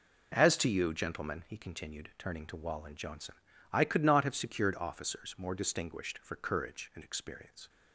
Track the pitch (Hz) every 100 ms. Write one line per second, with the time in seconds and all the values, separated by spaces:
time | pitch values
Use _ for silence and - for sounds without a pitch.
0 | _ _ _ 117 165 - 135 95 87 80
1 | 85 80 76 76 - 107 98 - 78 76
2 | - - 95 82 78 85 80 78 76 73
3 | 80 76 - - _ - - 113 151 -
4 | 151 143 135 - - - 101 90 85 -
5 | 78 - - - 90 92 101 - 82 69
6 | - - - 82 - 90 62 - - -
7 | 73 - - 69 - - - _ _